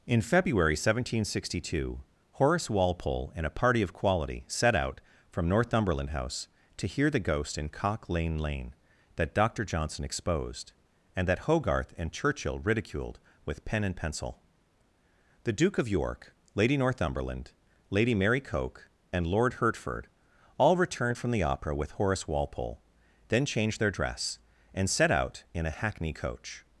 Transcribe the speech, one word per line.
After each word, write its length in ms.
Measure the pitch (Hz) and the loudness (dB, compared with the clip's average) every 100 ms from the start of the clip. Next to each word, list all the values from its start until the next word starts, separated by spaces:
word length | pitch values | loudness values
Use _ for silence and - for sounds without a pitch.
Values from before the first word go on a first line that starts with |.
| - | 2
In 140 | 120 | 2
February 540 | - 185 185 110 80 | 4 2 4 4 4
seventeen 480 | 78 110 110 123 117 | 4 2 0 0 -2
sixty 480 | 104 107 - 87 - | -2 -4 -4 -6 -4
two 300 | 76 65 62 - _ _ | -4 -4 -8 -14 _ _
Horace 400 | - 135 170 - | 2 4 4 0
Walpole 600 | 104 90 87 76 64 67 | 2 2 0 -2 -4 -4
and 100 | - | -4
a 60 | 78 | -6
party 320 | - 123 120 | 2 2 4
of 100 | 95 | 0
quality 520 | - 101 92 67 60 - | 0 2 2 0 -8 -8
set 280 | - 120 | 2 2
out 240 | 92 67 - _ _ _ | 4 -2 -6 _ _ _
from 180 | - 85 | -2 2
Northumberland 640 | 104 120 117 101 71 69 | 2 2 0 2 0 -2
House 380 | 73 64 - - _ _ - | -4 -6 -8 -12 _ _ -8
to 100 | 104 | -6
hear 240 | - 147 | 0 0
the 80 | 135 | 0
ghost 360 | 90 73 73 | 0 -2 -2
in 140 | - 76 | -6 -6
Cock 400 | - 101 110 - | -2 -2 -2 -4
Lane 300 | 87 82 78 | -2 0 -2
Lane 340 | 76 69 62 - _ _ _ - | -2 -4 -8 -16 _ _ _ -4
that 180 | 80 | -2
Doctor 280 | - 113 - | 2 0 0
Johnson 400 | 98 85 78 - | -4 -2 -2 -4
exposed, 720 | 69 - - 80 60 58 - _ _ _ _ | -8 -6 -2 -2 -4 -10 -16 _ _ _ _
and 120 | - 92 | -2 0
that 140 | 90 | 0
Hogarth 520 | - 165 117 67 - - | 2 2 2 0 -2 -6
and 120 | 82 | -8
Churchill 460 | - 143 143 - 67 | -2 -2 -2 -4 -2
ridiculed 600 | 85 110 - 73 60 - _ _ | 0 -2 -2 -8 -8 -10 _ _
with 180 | - 78 | -8 -8
pen 200 | - 110 | -4 -2
and 120 | 101 | -2
pencil. 460 | 87 80 - 62 - _ _ _ _ _ _ _ _ _ _ | -2 -6 -6 -8 -10 _ _ _ _ _ _ _ _ _ _
The 100 | - | -4
Duke 240 | 101 180 202 | 2 2 2
of 100 | 123 | 0
York, 460 | 92 62 60 - _ _ | 0 0 -6 -14 _ _
Lady 220 | 101 117 143 | 2 4 4
Northumberland, 760 | 127 123 80 65 65 64 65 _ _ _ _ | 2 2 -2 -2 -4 -6 -10 _ _ _ _
Lady 240 | 98 117 | 2 4
Mary 260 | 107 98 131 | 4 4 2
Coke, 480 | - 73 65 - - _ _ | 0 -4 -4 -8 -20 _ _
and 140 | 90 85 | -2 2
Lord 280 | 101 123 | 2 2
Hertford, 520 | - 113 - - 57 - _ _ _ _ - | 2 -2 0 -8 -8 -10 _ _ _ _ 4
all 200 | 139 180 | 6 6
returned 420 | 175 - 120 123 | 2 0 -2 0
from 100 | 123 | 0
the 140 | 117 | 2
Opera 320 | 76 69 - | 2 0 -2
with 160 | 73 76 | -2 -4
Horace 360 | - 98 95 - | 0 0 0 -2
Walpole, 540 | 73 71 - 58 58 _ _ _ _ _ | -2 -2 -4 -8 -8 _ _ _ _ _
then 180 | 113 | 0
changed 340 | 143 120 110 - | 2 0 -2 0
their 120 | 107 | -2
dress, 480 | 92 65 62 - - _ _ _ | 0 -4 -4 -8 -10 _ _ _
and 160 | - 95 | -2 -2
set 220 | - - | 2 4
out 320 | 85 64 - - | 2 0 -6 -10
in 140 | 87 80 | -4 -4
a 80 | |
hackney 380 | - 110 - 80 | -4 -6 -4 -6
coach. 500 | 73 69 58 - - _ _ | -4 -8 -8 -14 -18 _ _